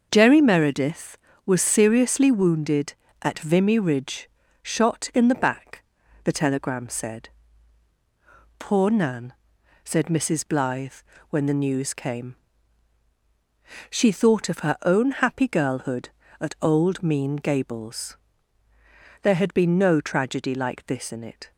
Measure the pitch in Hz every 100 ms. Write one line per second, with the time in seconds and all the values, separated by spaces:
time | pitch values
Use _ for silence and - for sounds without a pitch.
0 | _ 214 226 302 277 175 147 131 139 -
1 | - - _ _ - 180 - - 214 233
2 | 240 - 269 220 185 160 151 147 147 -
3 | _ _ 151 - 156 175 196 226 180 139
4 | 135 - - _ _ _ - - 226 -
5 | - 254 240 233 151 - - - _ _
6 | _ - - - 143 139 - 127 120 -
7 | 113 113 - _ _ _ _ _ _ _
8 | _ _ _ - _ _ - 202 190 220
9 | 151 123 123 _ _ _ _ _ - 170
10 | 156 160 - 156 - 156 131 127 135 -
11 | _ - _ 156 143 143 139 131 135 -
12 | 139 120 123 123 _ _ _ _ _ _
13 | _ _ _ _ _ _ _ - - -
14 | 233 180 226 214 - 165 156 - 175 190
15 | 262 262 240 - 262 175 139 131 - 123
16 | - _ _ - 151 - 160 156 175 175
17 | 170 143 139 147 147 139 131 117 110 -
18 | - - _ _ _ _ _ _ _ _
19 | - _ 208 175 190 - 175 175 190 156
20 | - 156 131 139 139 131 127 - - 131
21 | - 113 113 - -